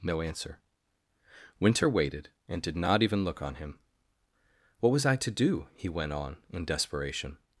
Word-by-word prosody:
No 85 -2 -1
answer. 80 -1 -7 1.0
Winter 105 +4 +6
waited, 75 +1 0 0.2
and - - -5
did - - -4
not 95 +6 +4
even 105 -3 +3
look 90 -3 -4
on - - -6
him. 75 -1 -12 1.0
"What 115 - +5
was 145 +1 +3
I 135 -1 +6
to 125 - -2
do?" 105 - +1
he 95 - -6
went 80 -3 -3
on 75 -2 -6
in - - -6
desperation. 70 -1 -2
85 Hz, 165 wpm, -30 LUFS, 75-110 Hz, 1.0 s, Winter